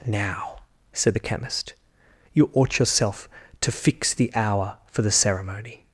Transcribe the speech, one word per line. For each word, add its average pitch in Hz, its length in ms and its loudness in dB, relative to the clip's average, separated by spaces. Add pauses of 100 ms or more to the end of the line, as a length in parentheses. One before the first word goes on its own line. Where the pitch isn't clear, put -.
"Now," 101 560 -4 (300)
said - 240 2
the 104 60 -2
chemist, - 540 -6 (600)
"you 151 200 6
ought - 260 2
yourself - 500 0 (320)
to 120 100 -2
fix - 440 0
the 120 220 0
hour 101 420 0 (140)
for - 100 0
the 107 100 2
ceremony." 98 720 -2 (100)